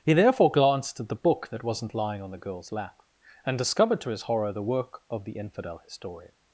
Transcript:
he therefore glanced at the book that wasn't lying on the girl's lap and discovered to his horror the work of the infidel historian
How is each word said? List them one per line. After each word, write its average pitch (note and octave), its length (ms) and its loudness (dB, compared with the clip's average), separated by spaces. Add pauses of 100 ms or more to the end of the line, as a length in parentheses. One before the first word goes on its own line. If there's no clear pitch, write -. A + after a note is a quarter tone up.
he D#3 100 4
therefore F#3+ 380 6
glanced C#3 480 4
at A2+ 100 -8
the A#2 60 -4
book - 340 0
that A2 140 -10
wasn't A2+ 300 -6
lying G#2+ 280 -2
on F#2+ 80 -12
the F#2 80 -12
girl's F#2 340 -10
lap G#2+ 300 -10 (440)
and C3 120 -2
discovered G#3+ 440 2
to B2+ 80 -6
his G#2+ 140 -6
horror G#2+ 280 -2
the G#2 100 -6
work B2 480 -4
of A2 140 -6
the G#2+ 140 -10
infidel F#2 460 -10
historian - 480 -16 (220)